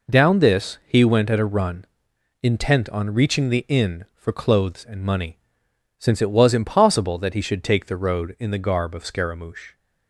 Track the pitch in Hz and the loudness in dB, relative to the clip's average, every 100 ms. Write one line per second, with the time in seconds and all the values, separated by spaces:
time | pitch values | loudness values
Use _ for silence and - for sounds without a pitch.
0 | - 127 151 196 135 95 - - _ 123 | 2 4 4 4 4 2 -2 -16 _ 4
1 | 120 113 107 107 107 101 90 90 - _ | 4 2 0 -2 0 -2 -4 -8 -18 _
2 | _ _ _ _ 123 117 - 143 104 104 | _ _ _ _ -2 -2 2 0 0 -6
3 | 104 107 147 - 131 123 - 139 101 85 | -4 0 0 0 -2 -2 0 0 0 -4
4 | 95 _ - - - 107 95 - - 98 | -16 _ -8 -4 2 2 0 -8 -16 -8
5 | 98 98 82 - _ _ _ _ _ _ | -4 -4 -4 -12 _ _ _ _ _ _
6 | - 107 104 104 123 117 107 - 214 123 | -2 0 2 4 4 4 0 4 4 2
7 | 92 87 95 104 - 98 - 101 - 92 | -4 -4 -4 -4 -4 -6 -2 -2 -2 -6
8 | 95 87 85 - 110 101 98 90 85 85 | -2 -4 -6 -8 -6 -4 -2 -2 -4 -10
9 | - - 87 85 85 - - _ _ _ | -10 -6 -6 -6 -14 -16 -20 _ _ _